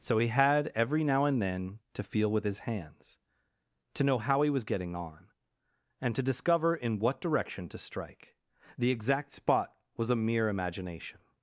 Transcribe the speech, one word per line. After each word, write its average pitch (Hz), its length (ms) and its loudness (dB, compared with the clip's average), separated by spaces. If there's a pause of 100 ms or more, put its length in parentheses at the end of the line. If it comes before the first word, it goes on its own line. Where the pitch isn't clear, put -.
So 117 160 0
he 117 120 4
had, 139 440 4
every 131 300 2
now 139 220 2
and 139 140 2
then, 95 400 -2 (140)
to - 80 -6
feel 107 300 0
with 107 120 2
his 104 160 -2
hands 90 600 -8 (760)
to - 100 -2
know 139 140 2
how 131 240 0
he 151 80 4
was 139 140 0
getting 90 320 -2
on, 85 320 -8 (760)
and 123 140 -2
to 131 80 0
discover 165 520 2
in 117 220 -2
what 110 240 0
direction 110 480 -4
to - 80 -10
strike: - 580 -12 (420)
the 123 140 2
exact 127 420 0
spot - 420 0 (220)
was 113 120 0
a 123 60 4
mere 113 320 2
imagination. 90 720 -4 (240)